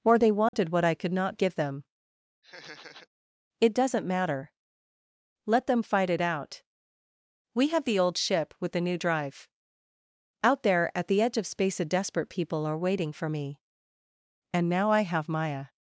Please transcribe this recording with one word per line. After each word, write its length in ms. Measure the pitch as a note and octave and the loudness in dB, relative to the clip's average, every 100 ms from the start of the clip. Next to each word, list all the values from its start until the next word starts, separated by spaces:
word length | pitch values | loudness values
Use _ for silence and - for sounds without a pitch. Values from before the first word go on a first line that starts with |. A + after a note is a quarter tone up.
Or 140 | A3 A#3 | 6 6
they 140 | A3+ | 6
wanted 380 | G#3 A3 - E3+ | 4 2 2 0
what 160 | F3 | 2
I 100 | E3+ | 0
could 180 | D#3+ F3 | 0 -2
not 240 | F#3 F#3+ F#3 | -2 -4 -2
give 180 | F#3+ | -2
them. 280 | F3 D3 C#3 - _ _ _ _ _ _ F3+ D#3+ D3+ D#3 - E3+ _ _ _ _ _ | -2 -4 -6 -14 _ _ _ _ _ _ -20 -18 -18 -20 -20 -20 _ _ _ _ _
It 140 | A3+ | 0
doesn't 320 | G#3+ C4 A3 E3 | 2 0 -2 -2
matter. 460 | F#3 F3+ C#3 C#3+ _ _ _ _ _ _ _ _ _ - | -4 -2 -4 -8 _ _ _ _ _ _ _ _ _ 0
Let 200 | A#3 C4+ | 0 2
them 160 | B3 | -2
fight 280 | - G3+ F#3 | 0 0 0
it 120 | E3+ | 0
out. 400 | F3 D#3 - - _ _ _ _ _ _ _ _ _ | -2 -4 -8 -16 _ _ _ _ _ _ _ _ _
We 140 | A#3 C#4+ | -2 0
have 160 | E4 | 0
the 160 | C4 G3 | 0 2
Old 180 | F3+ F3 | 2 0
Ship 360 | - F3+ D3+ - | -2 -2 -2 -6
with 120 | F3 | -4
the 100 | F3 | -2
New 160 | F3 F3 | -2 -2
Drive. 500 | F3+ D#3+ C#3+ - - _ _ _ _ _ _ _ _ _ | -2 -2 -4 -10 -20 _ _ _ _ _ _ _ _ _
Out 220 | A3+ C4+ | 0 2
there 280 | G#3 F3+ E3+ | 2 2 2
at 140 | F3+ F3 | -2 0
the 140 | G3 | 2
edge 160 | A#3 A3+ | 2 -2
of 80 | F#3 | -6
space 340 | - F#3+ - | -2 -2 -2
a 60 | D#3+ | -2
desperate 420 | F3+ G3 E3+ - | -2 -2 -4 -4
people 380 | - E3 D#3 D3+ | -6 -4 -4 -4
are 120 | D#3 | -2
waiting 340 | F3+ F#3+ D#3 | -2 -2 -4
for 180 | - D#3+ | -4 -4
me. 300 | D3+ C#3 C#3+ _ _ _ _ _ _ _ _ _ | -4 -6 -10 _ _ _ _ _ _ _ _ _
And 160 | F3 E3+ | -2 0
now 240 | F3 G#3+ | 2 2
I 100 | G#3+ | 2
have 260 | F#3+ E3+ D3+ | 2 -2 -2
Maya. 400 | D#3+ D#3+ C#3 C#3 _ | -4 -2 -6 -10 _